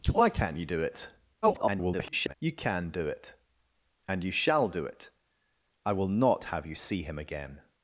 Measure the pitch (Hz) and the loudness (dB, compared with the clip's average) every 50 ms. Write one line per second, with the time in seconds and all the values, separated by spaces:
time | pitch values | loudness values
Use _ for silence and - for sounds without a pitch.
0 | - - 147 202 233 220 - - 113 87 73 80 87 80 90 80 80 - - - | 2 4 6 6 6 6 6 2 0 0 0 -4 -4 -2 0 0 0 0 -2 -4
1 | - - - _ _ _ _ _ - 220 - - - 202 - 95 87 - - - | -8 -8 -12 _ _ _ _ _ 2 2 2 4 0 0 0 2 0 0 0 -2
2 | - - - - - - - _ 156 165 156 - - 123 101 90 87 85 78 90 | -4 -4 -2 -2 -2 -2 -4 _ -4 -4 -4 -2 -2 -2 -2 0 -4 -4 -4 -2
3 | 80 73 69 - - - - _ _ _ _ _ _ _ _ _ _ _ _ _ | -2 -2 -4 -6 -10 -18 -18 _ _ _ _ _ _ _ _ _ _ _ _ _
4 | _ - 95 92 87 92 87 - - 156 156 151 127 98 87 87 71 - - - | _ -6 -4 -2 -2 -2 0 2 2 4 4 4 2 2 0 -4 -4 -4 -8 -10
5 | - - _ _ _ _ _ _ _ _ _ _ _ _ _ _ _ 104 104 95 | -16 -16 _ _ _ _ _ _ _ _ _ _ _ _ _ _ _ -2 0 0
6 | 95 95 98 110 131 127 104 - - - 85 82 76 78 78 - - - 107 90 | 2 2 2 4 4 4 4 2 -2 -6 -6 -6 -6 -4 -4 -2 0 0 0 -2
7 | 78 78 78 76 73 - 80 73 71 67 69 67 _ _ _ _ | -4 -6 -8 -8 -8 -8 -8 -10 -8 -10 -14 -16 _ _ _ _